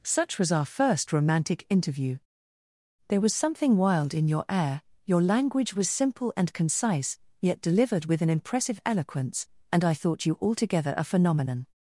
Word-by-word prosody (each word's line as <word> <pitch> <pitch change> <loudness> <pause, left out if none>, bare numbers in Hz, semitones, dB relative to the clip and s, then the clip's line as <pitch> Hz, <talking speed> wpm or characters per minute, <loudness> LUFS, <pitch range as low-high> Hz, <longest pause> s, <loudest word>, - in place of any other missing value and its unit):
Such 325 -6 0
was 180 -3 +2
our 155 -4 +2
first 225 - 0
romantic 160 +3 +1
interview. 145 -9 0 0.9
There 200 -2 +2
was 220 -1 +3
something 305 -7 +2
wild 170 -6 +2
in 155 0 +1
your 155 0 0
air; 155 -7 -1 0.2
your 180 -3 +3
language 245 +3 +1
was 200 -3 +1
simple 260 -2 -1
and 180 -4 0
concise, 165 - 0 0.2
yet 180 -1 -1
delivered 185 0 +2
with 165 +1 0
an 165 - +3
impressive 240 +8 -1
eloquence, 150 - -3 0.2
and 175 0 +3
I 170 -2 +3
thought 160 +2 -2
you 160 -1 0
altogether 200 -9 0
a - - 0
phenomenon. 145 -7 +1
175 Hz, 160 wpm, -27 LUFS, 155-215 Hz, 0.9 s, was